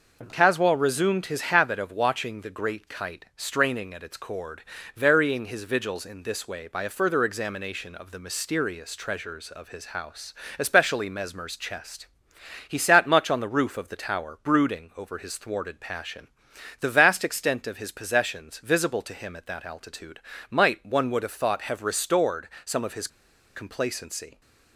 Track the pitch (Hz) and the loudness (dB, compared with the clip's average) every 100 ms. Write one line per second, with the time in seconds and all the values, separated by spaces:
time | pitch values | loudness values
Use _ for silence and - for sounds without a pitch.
0 | _ _ 110 - 180 165 180 147 139 131 | _ _ -12 6 6 6 2 4 2 4
1 | 185 190 - 147 - 175 139 104 95 95 | 2 0 -2 -6 4 4 4 0 -4 2
2 | 120 131 123 110 98 95 110 107 _ - | 2 2 -6 -8 -12 -4 -4 -4 _ -10
3 | 95 85 - - - 139 139 120 95 87 | -10 -10 -20 -10 -4 2 2 0 -8 -12
4 | 82 - - 101 82 78 - - - - | -14 -14 -8 -8 -8 -12 -16 -16 -16 0
5 | 139 156 151 127 104 117 101 127 107 90 | 4 6 4 0 -4 -8 -2 -2 0 -6
6 | 98 98 92 104 - 90 82 92 101 - | -8 -10 -6 -6 -6 -10 -6 -4 -4 0
7 | 190 160 117 101 107 98 98 95 90 87 | 2 4 2 0 -4 -4 -6 -8 -10 -14
8 | 92 95 90 - - 156 120 85 78 - | -14 -12 -8 -6 -2 0 0 -4 -12 -10
9 | - 98 87 80 - - 87 87 - 90 | -6 -6 -6 -12 -14 -14 -14 -14 -8 -8
10 | 80 - - - - - 143 185 - 127 | -8 -12 -16 -14 -14 -4 4 6 6 -2
11 | 101 98 92 92 85 - - 90 - - | -2 -4 -6 -8 -10 -8 -8 -8 -10 -18
12 | - _ _ _ - - - 147 - 175 | -18 _ _ _ -18 -18 -6 -2 8 8
13 | - 156 - 131 110 131 123 - 87 107 | 10 4 6 0 2 2 0 -2 -10 -10
14 | - 98 78 78 - 151 139 87 82 - | -4 -4 -4 -8 4 4 4 0 -8 -14
15 | 98 90 90 - 113 104 87 78 - 87 | -10 -10 -8 -10 -4 -4 -4 -10 -8 -8
16 | 82 - - _ _ - - - 135 123 | -8 -12 -16 _ _ -18 -18 -4 2 8
17 | 165 185 160 - 151 127 - 101 107 - | 8 8 -2 0 0 0 -4 -8 -10 -8
18 | 104 120 117 90 80 - 113 165 165 117 | 2 2 2 -8 -14 -16 2 2 2 -2
19 | - 95 104 85 - 87 87 80 - - | -4 -10 -10 -10 -10 -8 -8 -12 -14 -14
20 | 80 80 - - - 131 185 - 101 139 | -14 -16 -16 -16 -2 4 4 4 0 2
21 | 127 120 107 - 117 101 - 113 104 - | 2 0 -2 0 0 0 -2 -2 -2 -2
22 | - 180 143 82 76 - - 127 113 110 | 2 4 4 0 -10 -16 -4 -2 -2 -6
23 | - _ _ _ _ - 101 - 123 - | -8 _ _ _ _ -14 -10 -2 -2 -2
24 | 85 - 76 - _ _ _ | -8 -10 -12 -20 _ _ _